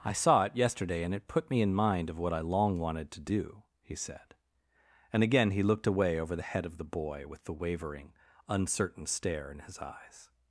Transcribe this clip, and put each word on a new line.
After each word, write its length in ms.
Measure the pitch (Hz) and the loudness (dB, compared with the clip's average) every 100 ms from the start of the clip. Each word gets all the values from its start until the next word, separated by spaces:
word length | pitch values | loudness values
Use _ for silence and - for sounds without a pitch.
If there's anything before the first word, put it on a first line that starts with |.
"I 100 | 107 | -2
saw 300 | 101 170 131 | 2 6 6
it 120 | 98 | 4
yesterday 480 | 120 120 - 90 85 | 2 0 0 -2 0
and 100 | 85 | 0
it 140 | 101 - | -2 -2
put 240 | 165 - | -4 0
me 100 | 127 | 2
in 140 | 104 | 4
mind 340 | 95 107 90 82 | 4 2 2 -2
of 80 | 82 | -2
what 160 | 87 | -2
I 60 | 82 | 0
long 400 | 82 92 104 90 | 0 2 2 2
wanted 320 | 82 80 76 | 0 -4 -6
to 80 | - | -10
do," 440 | 76 104 80 104 _ _ | -2 -2 -2 -12 _ _
he 120 | - | -14
said, 380 | - - - - - _ _ _ _ _ _ _ | -10 -10 -12 -18 -20 _ _ _ _ _ _ _
and 80 | 110 | 2
again 300 | 113 131 107 | 6 6 4
he 100 | 101 | 4
looked 240 | 101 107 | 2 4
away 340 | - 95 92 80 | 2 4 2 2
over 160 | 80 | -2
the 60 | 85 | -4
head 240 | - 98 | -4 -4
of 140 | 87 80 | -4 -10
the 40 | |
boy 440 | 78 87 76 71 71 | -6 -4 -4 -8 -12
with 160 | 76 | -12
the 100 | - | -10
wavering, 600 | 78 85 85 82 73 69 _ _ _ - | -6 -4 -4 -6 -10 -14 _ _ _ -4
uncertain 580 | 98 92 - 101 - | -2 0 0 -2 -4
stare 460 | 78 - 92 78 71 | -6 -4 -2 -4 -8
in 80 | 73 | -14
his 180 | - - | -16 -12
eyes. 540 | 67 - - - - _ _ | -12 -12 -20 -20 -20 _ _